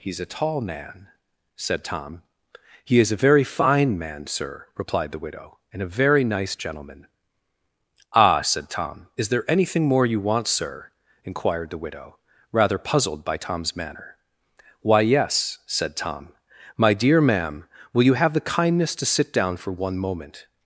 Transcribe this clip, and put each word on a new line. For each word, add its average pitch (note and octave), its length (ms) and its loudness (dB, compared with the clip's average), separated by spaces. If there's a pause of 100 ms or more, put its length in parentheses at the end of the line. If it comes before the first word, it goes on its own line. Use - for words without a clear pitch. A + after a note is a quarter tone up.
'"He's F#2 180 -8
a F2+ 60 -6
tall D#3 360 -4
man," F2+ 480 -10 (460)
said - 280 -4
Tom. D#2+ 400 -10 (600)
'"He B2 140 4
is A2 140 6
a G#2+ 140 0
very C#3+ 180 6
fine C#3 560 2
man, D2+ 260 -10
Sir," - 400 -10 (100)
replied D#2+ 360 -4
the D#2+ 80 -10
widow, D2+ 400 -14 (120)
"and F#2 80 -12
a F#2 200 -6
very C#3 240 4
nice G2 320 -2
gentleman." D2+ 500 -12 (1080)
'"Ah!" F#2 280 6
said D2 300 -4
Tom. D#2 440 -10
'"Is A2 140 -4
there A#2+ 180 -2
anything E3 400 2
more C3 200 4
you A2 120 0
want, A2 280 0
Sir?" C#2+ 420 -6 (340)
inquired E2+ 460 -4
the E2+ 80 -8
widow, D2+ 400 -12 (340)
rather G2+ 280 4
puzzled D#2+ 440 -2
by D#2+ 140 -4
Tom's E2+ 380 -6
manner. - 420 -12 (640)
'"Why, G#2+ 200 6
yes," A2+ 680 0
said D#2 280 -4
Tom. C#2+ 380 -8 (440)
"My A2 180 6
dear C3+ 260 4
ma'am, E2+ 440 0 (280)
will A#2+ 80 4
you B2+ 140 6
have D#3 180 2
the D#3 80 0
kindness E3+ 540 0
to - 100 -6
sit - 260 0
down F#2 240 0
for F#2+ 160 -8
one F#2 280 -4
moment?" F#2 480 -8 (180)